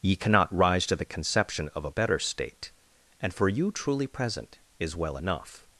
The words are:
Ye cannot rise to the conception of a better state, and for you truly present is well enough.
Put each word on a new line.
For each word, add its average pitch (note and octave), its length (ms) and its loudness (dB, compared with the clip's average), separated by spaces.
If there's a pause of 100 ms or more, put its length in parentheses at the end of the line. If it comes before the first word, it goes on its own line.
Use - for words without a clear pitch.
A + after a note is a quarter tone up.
Ye F#2+ 140 4
cannot G2+ 380 4
rise F2+ 340 4
to F#2 80 2
the E2 100 -6
conception - 680 -2
of D#2 100 -4
a D2 60 -6
better F2 300 0
state, - 540 -6 (480)
and G2 140 -2
for G2 140 4
you C#3+ 240 0
truly C#3 340 -2
present A#2+ 540 -6 (180)
is E2 180 -4
well D#2 220 -4
enough. E2 500 -6 (140)